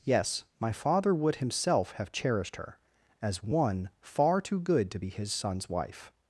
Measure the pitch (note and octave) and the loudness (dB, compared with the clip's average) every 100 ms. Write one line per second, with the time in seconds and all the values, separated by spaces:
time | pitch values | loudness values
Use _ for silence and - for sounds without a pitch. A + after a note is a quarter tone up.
0 | - A#2 - - - _ A2+ G#2+ C#3+ F#3 | 4 2 2 -4 -10 _ -4 0 2 2
1 | G3+ E3+ D#3 D3 B2+ - - C#3+ F2+ - | 4 2 2 2 -2 0 2 2 2 -6
2 | G2+ - C#3 G#2+ F2 - - - _ _ | -6 -2 0 0 -2 -8 -12 -14 _ _
3 | _ _ G#2+ F2+ G2+ D#3 C3 F#2+ F2+ _ | _ _ -4 -4 0 2 2 0 -4 _
4 | - - D3 F#3+ - G3 F3 D#3 F#2+ F#2+ | -8 2 4 4 0 -4 2 2 2 -4
5 | F#2 G2 G2+ - G#2 F#2 - F2 A#1+ - | -6 -6 -6 -4 -2 -4 -2 -4 -4 -10
6 | - _ | -20 _